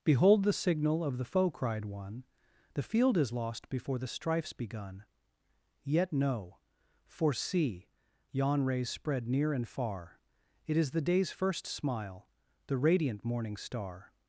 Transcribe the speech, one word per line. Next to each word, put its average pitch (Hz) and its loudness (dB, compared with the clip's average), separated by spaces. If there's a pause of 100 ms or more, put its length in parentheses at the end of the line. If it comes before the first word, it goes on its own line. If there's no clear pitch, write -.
"Behold 185 6
the 196 4
signal 156 2
of 135 0
the 123 -2
foe," 185 2
cried 110 -2
one, 101 -8 (520)
The 139 -2
field 240 2
is 120 2
lost 117 -4
before 131 -4
the 123 -4
strife's - -4
begun. 101 -10 (800)
Yet 160 0
no! 127 -2 (460)
for 151 0
see! 127 -2 (440)
yon 139 2
rays 127 0
spread 127 -4
near 143 2
and 120 -2
far; 98 -6 (480)
It 156 2
is 143 2
the 160 0
day's 180 0
first - -2
smile, 104 -6 (380)
the 135 0
radiant 143 2
morning 117 -2
star. 95 -8 (140)